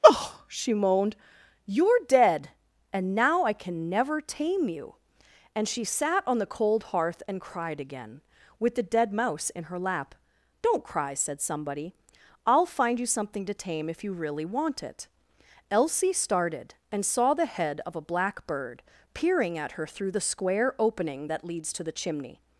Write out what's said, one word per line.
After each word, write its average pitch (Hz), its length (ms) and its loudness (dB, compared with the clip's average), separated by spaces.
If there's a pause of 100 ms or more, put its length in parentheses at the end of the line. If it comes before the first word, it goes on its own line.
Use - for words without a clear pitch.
'Oh,' - 440 8
she - 260 -2
moaned, 202 420 2 (500)
'you're 359 420 4
dead, 190 440 6 (420)
and 190 220 -2
now 302 280 2
I 220 100 2
can 170 360 -6
never 269 320 0
tame 330 480 -2
you'; 156 260 -10 (600)
and 214 120 -2
she 233 160 -6
sat 320 420 -2
on 247 140 0
the 196 80 -2
cold 214 380 0
hearth 170 420 -2
and 190 140 -6
cried 165 400 -8
again, 131 400 -12 (380)
with 233 160 0
the 240 80 0
dead 226 300 2
mouse 208 380 -2
in 170 140 -10
her 180 140 -8
lap. 180 360 -4 (460)
'Don't 453 240 2
cry,' 143 300 -4
said 143 260 -4
somebody. 147 540 -6 (500)
'I'll 294 220 6
find 240 340 0
you 247 60 -4
something 208 400 -2
to 202 80 -4
tame 160 340 -6
if 165 160 -8
you 202 80 -6
really 156 340 -4
want 269 380 -4
it.' - 240 -12 (640)
Elsie 330 420 2
started 170 640 -2 (160)
and 202 140 -2
saw 254 280 2
the 302 140 2
head 151 380 -2
of 170 100 -8
a 156 60 -4
black 180 440 -2
bird 131 380 -6 (300)
peering 269 440 0
at 147 140 -6
her 156 160 -6
through 196 240 -6
the 196 100 -2
square 202 560 0
opening 156 500 -2
that 156 180 -4
leads 170 260 -8
to 175 120 -8
the 160 100 -4
chimney. 147 480 -6 (180)